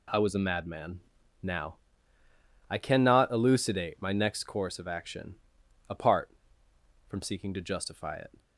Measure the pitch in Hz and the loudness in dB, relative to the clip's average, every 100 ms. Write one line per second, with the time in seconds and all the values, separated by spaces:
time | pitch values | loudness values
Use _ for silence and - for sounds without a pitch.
0 | - 107 104 98 98 87 85 80 82 90 | 0 0 2 2 0 -2 -4 -10 -10 -14
1 | _ _ _ _ 90 87 76 - _ _ | _ _ _ _ -6 -4 -6 -12 _ _
2 | _ _ _ _ _ _ _ 104 - 135 | _ _ _ _ _ _ _ -6 2 4
3 | 127 127 131 117 123 131 - 92 85 - | 8 6 6 4 4 4 2 -2 -4 -6
4 | 92 101 104 - - 104 92 - 90 85 | -2 0 0 -2 -6 -4 -4 -6 -8 -8
5 | - - - 90 _ _ _ _ _ 101 | -8 -12 -14 -18 _ _ _ _ _ 2
6 | 123 92 - _ _ _ _ _ _ _ | 4 4 2 _ _ _ _ _ _ _
7 | _ 101 - 98 98 95 87 92 - - | _ -8 -6 -6 -6 -8 -6 -6 -6 -8
8 | 78 78 50 - _ | -8 -8 -12 -20 _